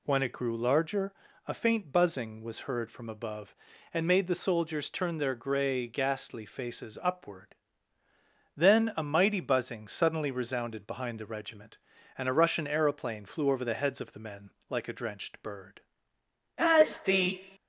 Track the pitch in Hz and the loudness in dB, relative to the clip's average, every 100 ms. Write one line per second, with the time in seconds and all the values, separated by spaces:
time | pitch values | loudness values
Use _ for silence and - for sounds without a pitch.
0 | - 135 131 - 120 113 120 147 160 202 | 2 2 0 -2 -2 0 4 4 2 -2
1 | 196 _ - _ - 131 226 226 160 175 | -2 _ -20 _ -10 0 0 0 2 2
2 | 175 156 110 110 113 110 - 120 117 - | 2 0 -6 -8 -8 -8 -4 -4 -4 -6
3 | 117 107 110 107 104 _ - - - 170 | -10 -6 -6 -6 -10 _ -20 -20 -6 -2
4 | 165 185 185 175 - 170 160 156 - - | 4 2 2 -2 2 0 0 -4 -4 -2
5 | 175 160 139 123 139 139 139 131 120 123 | -2 0 -2 -2 -2 0 2 0 -2 -2
6 | 135 135 - 120 107 - 123 113 117 107 | 0 -2 -6 -10 -10 -6 -6 -6 -10 -4
7 | 180 180 - 92 98 - _ _ _ _ | -4 -4 -14 -16 -18 -20 _ _ _ _
8 | _ _ _ _ _ - 175 220 226 - | _ _ _ _ _ 4 6 6 4 -2
9 | 147 156 202 196 127 131 123 110 107 - | 0 4 4 0 2 0 2 -10 -6 2
10 | 165 160 147 127 117 123 117 110 104 110 | 2 2 -2 -2 -2 -2 -4 -8 -8 -6
11 | 123 113 104 107 104 104 107 - _ - | -6 -6 -8 -8 -8 -14 -18 -20 _ -20
12 | - - 131 131 165 - 147 151 151 143 | -18 -4 2 4 4 2 -2 2 2 2
13 | 127 107 104 - 139 131 120 113 143 120 | -6 -6 -8 0 2 2 0 0 -2 -2
14 | 123 107 110 101 101 _ _ 123 120 113 | -10 -10 -12 -12 -16 _ _ -4 -4 -6
15 | 117 104 - - 110 101 98 - _ _ | -6 -6 -12 -10 -10 -10 -14 -20 _ _
16 | _ _ _ _ _ - 320 320 311 - | _ _ _ _ _ -2 4 6 6 4
17 | - 190 180 - - - | 0 2 2 -2 -14 -20